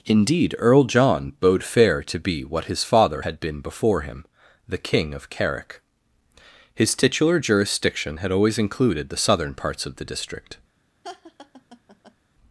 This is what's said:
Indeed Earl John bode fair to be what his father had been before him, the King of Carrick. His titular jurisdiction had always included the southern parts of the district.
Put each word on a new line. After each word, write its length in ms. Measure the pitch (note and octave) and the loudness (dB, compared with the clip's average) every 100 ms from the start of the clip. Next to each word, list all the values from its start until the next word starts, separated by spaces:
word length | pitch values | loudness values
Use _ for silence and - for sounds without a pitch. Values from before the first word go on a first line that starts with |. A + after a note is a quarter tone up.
Indeed 500 | - G#2+ G2+ E3+ G2+ - | 2 2 4 2 0 2
Earl 280 | A2+ C3+ | 4 6
John 480 | C3 A#2+ C3+ D#2 C#2 _ | 6 4 4 2 -4 _
bode 240 | F#2 F#2 | 2 2
fair 380 | - - A2+ D2 | 0 4 4 4
to 160 | - F2+ | -4 -6
be 240 | F#2+ D#2+ | -4 -6
what 220 | C2+ D#2+ | -4 -6
his 180 | - F2 | -4 -6
father 400 | - A#2 F#2 D2 | 2 4 4 0
had 200 | E2+ D#2 | -8 -6
been 220 | D#2+ D2 | -8 -8
before 400 | C#2 - A#2 F2+ | -12 -2 0 0
him, 240 | C#2+ A#1+ - _ _ _ - | -4 -14 -18 _ _ _ -10
the 100 | F#2 | -8
King 360 | - B2 D#2 | -2 -2 -2
of 160 | C#2+ - | -10 -14
Carrick. 520 | - F#2 C#2 - - _ _ _ _ _ _ - - _ | -4 -4 -4 -12 -20 _ _ _ _ _ _ -20 -20 _
His 200 | - A2+ | -2 0
titular 460 | - C3 - D#3 F3 | 2 0 2 2 2
jurisdiction 760 | C3 G#2 G2 - F2+ - - D#2 | 2 2 2 -2 -4 -4 -10 -8
had 160 | F#2 | -2
always 260 | F#2 A2 A2 | 2 2 0
included 500 | G2+ - B2+ D#2 C#2 | -4 0 0 0 -6
the 100 | - | -4
southern 360 | - F#2+ D2 | 0 0 0
parts 320 | C2+ D#2 C#2+ D2 | -6 -8 -8 -12
of 100 | C2+ | -12
the 80 | |
district. 540 | C2+ - - - _ - _ _ _ _ E4+ F4+ E4 _ C#4+ C4 _ A#3+ _ A3+ - _ _ _ _ | -12 -10 -10 -14 _ -20 _ _ _ _ -20 -20 -20 _ -20 -20 _ -20 _ _ -20 _ _ _ _